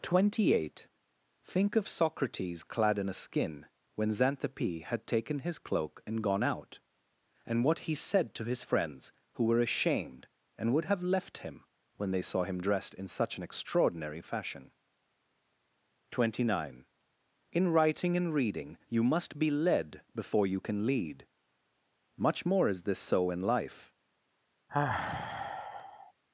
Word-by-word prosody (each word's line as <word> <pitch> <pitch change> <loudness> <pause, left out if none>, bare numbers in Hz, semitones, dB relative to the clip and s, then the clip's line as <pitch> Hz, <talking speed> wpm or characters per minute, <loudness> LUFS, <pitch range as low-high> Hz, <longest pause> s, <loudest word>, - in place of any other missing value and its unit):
Twenty 205 +4 +4
eight, 75 - +2 0.6
Think 200 +3 +1
of 220 -3 +3
Socrates 110 - -1
clad 105 -2 +2
in 100 -1 -1
a 95 - -3
skin, 75 -5 -3 0.3
when 110 0 0
Xanthippe 130 - 0
had - - -4
taken 115 +6 0
his 170 +2 -3
cloak 75 - -3
and 110 0 -2
gone 100 -2 +2
out; - - -2 0.7
and 115 0 +1
what 160 +5 +3
he 160 - -2
said 180 +4 +1
to - - -2
his 125 +2 -3
friends, 70 -5 -1 0.2
who 115 - +1
were 115 +1 +4
ashamed, 120 -1 +1 0.3
and 115 +2 +1
would 155 +3 +3
have 195 -1 +1
left 185 +1 -1
him - - -11 0.3
when 100 -1 -2
they 95 -1 0
saw 90 - +1
him 90 0 -4
dressed 100 +1 0
in 95 - -8
such - - -1
an - - -7
extraordinary 80 -1 0
fashion. 65 -5 -6 1.4
Twenty 120 -1 +1
nine, 70 -9 -3 0.7
In 180 +2 +3
writing 165 +2 +4
and 175 -2 0
reading 125 -8 -1
you 115 -1 +2
must 155 +3 +2
be 155 0 +3
led 145 - +1
before 100 -2 +2
you 95 0 -1
can 105 +2 -2
lead. 130 - -1 0.9
Much - - +2
more 190 +2 +4
is 95 -3 -2
this 95 0 0
so 90 0 +2
in 90 0 -3
life. 95 - -1
115 Hz, 145 wpm, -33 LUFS, 95-155 Hz, 1.4 s, Twenty